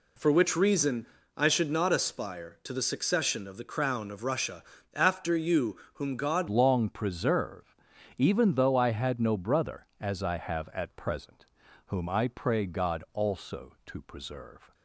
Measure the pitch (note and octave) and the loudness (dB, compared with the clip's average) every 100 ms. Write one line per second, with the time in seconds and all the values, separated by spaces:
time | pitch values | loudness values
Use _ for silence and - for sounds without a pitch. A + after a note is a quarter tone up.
0 | _ _ D#3 D3+ F3+ E3 G3+ F#3+ C#3+ A#2+ | _ _ 4 4 4 2 2 4 2 -2
1 | A2+ _ _ - D3+ D3+ D#3 D#3+ F3+ D#3 | -8 _ _ 0 2 2 0 0 2 0
2 | - - G#2 F2+ E2+ - - B2+ - C#3 | -2 -6 -8 -8 -12 -14 -8 -4 -4 -4
3 | - F3 C#3+ A#2 G2 G2 B2 - C#3+ B2 | -2 0 0 -4 -8 -10 -8 -2 -2 -2
4 | G#2 G2+ A#2+ B2+ - F2 - - _ - | -4 -6 -4 -4 -6 -8 -18 -20 _ 2
5 | F3 F#3 E3+ E3+ D#3+ E3 A#2 F#2+ - - | 2 2 -2 0 4 2 2 -4 -18 -6
6 | C#3+ B2 C#3+ E3+ F3+ A#2+ C3 B2+ G#2+ - | -4 -2 0 0 2 4 6 4 2 0
7 | G#2 E2+ A2 F3 D#2+ - _ _ _ - | -4 0 0 0 -2 -10 _ _ _ -20
8 | - - C#3+ G#3 A3+ B2+ C3 C3 B2 A2 | -20 2 2 4 4 4 4 4 2 2
9 | B2+ B2 A2+ G#2 F2+ D3+ B2 A1+ _ _ | 0 2 2 0 0 0 0 -8 _ _
10 | G2+ F#2 F#2+ E2+ - D#2+ E2 F#2 F2 - | -4 -2 -2 -2 -4 -6 -4 -6 -8 -6
11 | - D2 - _ _ _ - - _ G2 | -6 -6 -8 _ _ _ -20 -20 _ -4
12 | F2 G2 B2 - B2 A2+ G2 F2 F2+ E2+ | -2 0 -2 -2 -2 0 -2 -2 -2 -2
13 | - - G#2 F#2+ - C#2 B1+ _ - D#2 | -6 -2 -2 -2 -8 -12 -12 _ -14 -14
14 | - C#2+ C#2+ D2 B1 D2+ - _ | -12 -14 -12 -14 -14 -20 -20 _